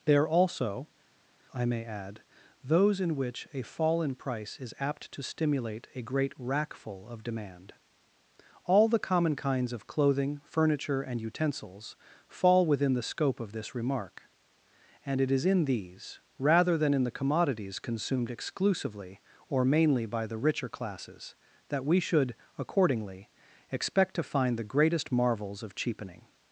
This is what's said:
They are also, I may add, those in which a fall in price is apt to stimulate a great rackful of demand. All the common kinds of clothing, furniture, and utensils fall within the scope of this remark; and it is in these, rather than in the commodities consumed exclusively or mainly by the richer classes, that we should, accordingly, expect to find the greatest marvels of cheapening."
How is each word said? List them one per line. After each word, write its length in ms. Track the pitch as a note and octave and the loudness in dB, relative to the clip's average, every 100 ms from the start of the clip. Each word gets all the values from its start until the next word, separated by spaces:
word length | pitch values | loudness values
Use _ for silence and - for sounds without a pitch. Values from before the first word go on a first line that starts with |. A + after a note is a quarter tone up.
They 100 | - | 4
are 120 | C#3+ D#3+ | 4 4
also, 600 | E3 F#3 - A2+ G2+ D3+ _ _ _ _ _ _ | 4 2 0 -4 -4 -10 _ _ _ _ _ _
I 120 | B2+ A#2+ | -2 0
may 180 | A#2 | 0
add, 380 | A2+ G#2 G2 G#2+ _ _ - _ | -4 -8 -8 -14 _ _ -20 _
those 360 | C3 E3 G#3 F#3+ | 0 4 4 2
in 160 | F3+ D3 | -2 -2
which 320 | B2+ - - | -4 -6 -10
a 80 | C3+ | -8
fall 400 | A#2+ - D#3+ E3 | -8 -2 0 0
in 140 | D#3 B2+ | -2 -4
price 420 | C#3+ A2+ G#2+ - | -6 -6 -8 -10
is 140 | A#2+ - | -12 -6
apt 320 | C#3 - - | -6 -6 -12
to 100 | - | -12
stimulate 680 | C3+ - D3+ C#3 A#2 G#2+ - | -12 -2 0 0 -2 -8 -10
a 80 | C3 | -10
great 320 | A#2 C3+ C3+ - | -4 -2 -2 -4
rackful 720 | B2 C#3+ D3+ - - F#2+ G#2+ | -4 -2 -4 -10 -12 -12 -12
of 140 | A2+ | -10
demand. 500 | A2+ A2+ G2+ F2+ G2 - _ _ _ _ _ _ _ - - | -6 -6 -8 -12 -20 -20 _ _ _ _ _ _ _ -12 4
All 220 | F#3+ A3 | 4 6
the 120 | G#3+ | 2
common 360 | - F3+ E3+ C#3+ | 2 2 4 2
kinds 380 | C#3 C3 B2 | 0 0 0
of 140 | A#2 - | -4 -4
clothing, 520 | - C#3+ C3+ C#3 D3 | 2 4 4 0 -4
furniture, 580 | _ - D#3 D3 - C3+ | _ 2 2 2 -2 -4
and 180 | C#3 A#2+ | -2 -4
utensils 760 | A2 - D#3 - G2 F#2+ - - - - _ | -4 -2 -2 -2 -12 -14 -16 -18 -20 -20 _
fall 380 | - F3+ F3+ E3+ | 2 6 6 4
within 280 | C#3 C#3 | 4 4
the 80 | B2+ | 2
scope 380 | - - D3 B2 | -2 0 0 0
of 120 | G#2+ | -6
this 220 | A2 G#2+ | -8 -8
remark; 560 | B2 A#2+ C3+ F#2+ - _ _ _ _ _ _ _ _ - | -4 -2 -2 -6 -14 _ _ _ _ _ _ _ _ -4
and 140 | C3+ | 0
it 120 | C3 | 2
is 140 | C3+ E3 | 2 2
in 200 | F#3+ C#3 | 2 2
these, 540 | A#2+ F#2 F2+ - - _ - | 0 -4 -14 -18 -18 _ -2
rather 400 | C#3 E3+ F3+ E3 | 4 6 4 2
than 160 | D3+ | 2
in 80 | C#3 | 2
the 100 | B2+ | 0
commodities 680 | - C#3 D#3 E3 A2 G2 - | 0 0 2 2 0 -6 -8
consumed 500 | - A2+ - C3 A#2+ | -6 -4 -2 -2 -2
exclusively 880 | A#2 - - G3 F#3 B2 G2+ F#2 F#2+ _ - _ | -6 -10 0 0 0 -4 -8 -12 -14 _ -20 _
or 140 | C3+ | 0
mainly 420 | B2+ D3+ D#3+ C3 A2+ | 4 4 4 2 0
by 220 | A2+ A2 | -4 -4
the 100 | A2 | 0
richer 320 | C#3+ D3+ A#2+ | 0 0 -8
classes, 640 | - A2 F#2+ - F#2 - _ _ _ _ | -6 -8 -8 -14 -16 -18 _ _ _ _
that 160 | C#3 C3+ | -4 2
we 140 | F3+ | 2
should, 360 | - D#3+ C3 - - - | 4 2 2 -4 -14 -10
accordingly, 680 | B2+ - F3+ A#2 G2+ F#2+ G#2+ _ _ - _ | -2 2 2 2 -4 -12 -18 _ _ -20 _
expect 420 | B2+ - - F#3+ | -6 -2 0 2
to 100 | - | 0
find 320 | D3 C#3 B2+ A2+ | -2 0 0 0
the 80 | |
greatest 480 | G#2 C3+ D#3+ D#3+ - | -2 2 2 2 0
marvels 520 | B2 B2 A2 G2+ G2+ | 2 2 0 -4 -8
of 100 | G#2+ | -10
cheapening." 540 | - - A2 G2 G2 - _ _ | -6 -6 -4 -10 -12 -20 _ _